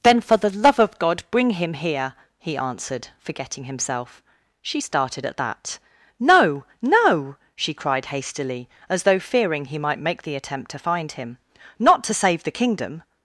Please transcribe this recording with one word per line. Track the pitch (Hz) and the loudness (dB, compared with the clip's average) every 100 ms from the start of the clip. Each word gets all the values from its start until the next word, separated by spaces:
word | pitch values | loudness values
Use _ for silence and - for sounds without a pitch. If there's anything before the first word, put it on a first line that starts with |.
"Then | 240 240 | 6 4
for | - | 4
the | - 208 | 2 2
love | 196 262 277 | 4 4 6
of | 214 - | 2 2
God, | 165 175 - | -2 -2 -2
bring | 233 247 | 0 0
him | 180 170 | 0 -4
here," | 143 165 139 131 _ _ _ | -4 -4 -4 -6 _ _ _
he | 170 143 | -8 -4
answered, | 131 120 - 127 - _ | -6 -6 -8 -8 -10 _
forgetting | - 151 135 - | -12 -10 -10 -12
himself. | 131 131 - 123 123 - _ _ _ _ | -10 -8 -6 -6 -8 -18 _ _ _ _
She | - 294 | -8 -8
started | - 143 131 - | -2 -2 -2 -4
at | - - | -8 -6
that. | 123 - - - _ _ _ _ | -6 -6 -12 -14 _ _ _ _
"No! | 262 370 185 143 - _ | 6 6 6 0 -10 _
No!" | 240 440 427 170 139 139 _ | 2 4 4 2 -2 -14 _
she | - - | -8 -6
cried | 147 147 135 | -4 0 0
hastily, | - 139 - - 135 123 120 _ _ | -2 -8 -6 -6 -6 -6 -10 _ _
as | 185 | 0
though | 202 190 | 4 2
fearing | - 247 196 151 | 2 0 2 -2
he | 139 151 | -4 -4
might | 147 143 | -4 -2
make | 156 175 | -4 -4
the | 160 139 | -8 -10
attempt | - 135 - | -8 -10 -8
to | 143 | -8
find | 175 175 156 | -4 -4 -4
him; | - 120 123 _ _ - _ | -10 -12 -14 _ _ -20 _
"not | 254 349 | 4 4
to | - | 2
save | 175 190 170 | 2 2 2
the | - | -4
kingdom. | - 240 202 98 160 _ _ | -2 -2 -2 -6 -10 _ _